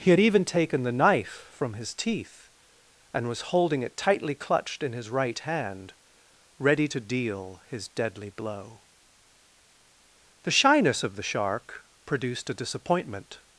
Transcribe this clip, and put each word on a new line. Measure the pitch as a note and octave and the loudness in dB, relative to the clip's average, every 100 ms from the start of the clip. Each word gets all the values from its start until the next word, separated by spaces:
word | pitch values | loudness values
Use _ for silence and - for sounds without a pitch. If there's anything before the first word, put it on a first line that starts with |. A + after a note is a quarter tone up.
He | F#3+ | 8
had | F3 | 8
even | A3 G#3 | 8 6
taken | F#3 F3 D#3+ C#3+ | 4 0 2 0
the | B2 | 0
knife | B2 F3 D#3+ G2+ - - | 4 4 4 -2 -14 -20
from | - C3 | -6 -6
his | A2 A2+ | -6 -10
teeth, | - A3+ G3 F#2+ - - _ _ _ _ _ _ | -6 -4 -4 -8 -18 -20 _ _ _ _ _ _
and | C3+ A#2+ | -4 -4
was | A#2 | -6
holding | - F3+ E3+ D3 | 0 2 2 0
it | A#2+ - | -2 -2
tightly | - G3+ D#3 | 0 0 -2
clutched | C#3+ - E3+ - - | -6 0 -2 -2 -6
in | C#3+ | -6
his | A#2+ G#2+ | -6 -4
right | C3 C3 A2+ | -2 -2 -4
hand, | D3+ D#3+ G#2+ F#2+ G2 - _ _ _ _ _ _ | -6 -6 -6 -8 -14 -20 _ _ _ _ _ _
ready | C#3 D3+ D3 | 2 4 0
to | C#3 | -2
deal | G#2+ B2 A#2+ G2 F#2+ F#2 - | -4 -4 -2 -4 -8 -14 -14
his | A#2+ - | -12 -8
deadly | - A2+ G2+ G2+ | -4 -4 -6 -14
blow. | - A2 G2+ G2+ A2 _ _ _ _ _ _ _ _ _ _ _ _ _ _ _ _ | -10 -10 -10 -14 -20 _ _ _ _ _ _ _ _ _ _ _ _ _ _ _ _
The | - | 0
shyness | - C4+ D4 E3+ - | 4 6 6 4 2
of | A2+ | -4
the | G2+ | -6
shark | - B2 G2+ G#2+ - - - _ | -6 -2 -2 -2 -6 -20 -20 _
produced | - C#3 B2 B2 - | -6 -4 -4 -6 -8
a | |
disappointment. | A#2+ B2 - - F3 D3 G2 - - _ | -8 -6 -8 -2 -2 -2 -12 -14 -20 _